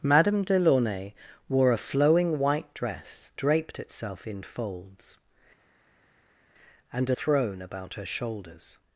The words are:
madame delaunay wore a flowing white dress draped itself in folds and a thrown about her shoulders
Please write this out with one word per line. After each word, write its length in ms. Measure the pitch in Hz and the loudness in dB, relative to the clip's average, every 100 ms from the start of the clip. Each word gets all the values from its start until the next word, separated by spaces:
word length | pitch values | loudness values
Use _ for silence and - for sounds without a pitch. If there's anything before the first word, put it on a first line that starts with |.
madame 400 | 143 147 175 208 | 6 6 6 0
delaunay 680 | 190 190 175 131 117 98 98 _ - - _ | 2 4 6 4 2 -4 -8 _ -20 -20 _
wore 240 | 131 131 | 4 4
a 60 | 117 | 2
flowing 640 | - 139 147 170 175 151 | -2 2 4 4 2 0
white 340 | 139 147 - | 0 0 -4
dress 580 | - 117 78 - - - - | -6 -6 -6 -10 -10 -10 -2
draped 420 | 139 160 160 - | 2 2 0 -12
itself 480 | - - 107 95 113 | -12 -8 -8 -8 -8
in 160 | 101 | -8
folds 760 | 95 - 110 90 95 98 - - _ _ _ _ _ _ _ _ _ _ _ _ _ _ - _ _ | -8 -6 -6 -6 -12 -18 -20 -20 _ _ _ _ _ _ _ _ _ _ _ _ _ _ -20 _ _
and 180 | 123 127 | -4 0
a 40 | |
thrown 500 | 127 - 143 117 95 | 0 2 2 2 -4
about 340 | 92 95 92 | -8 -8 -8
her 120 | - | -10
shoulders 760 | 92 - 120 107 90 76 - - _ | -8 -6 -4 -6 -10 -16 -18 -20 _